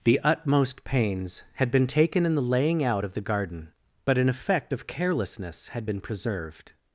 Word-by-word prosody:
The 120 +3 +6
utmost 140 -4 +2
pains 95 -8 -1
had 130 -2 +1
been 130 +1 +4
taken 160 +6 +3
in 165 - +2
the 150 - +2
laying 135 +6 +2
out 110 -6 +1
of 95 -2 -5
the 105 - -4
garden, 95 -6 -4 0.4
but 135 -2 +3
an 130 0 +4
effect 140 +3 -1
of 130 - -4
carelessness 130 - -3
had 115 -2 -7
been 100 -3 -4
preserved. 90 -9 -6
125 Hz, 180 wpm, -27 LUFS, 100-140 Hz, 0.4 s, The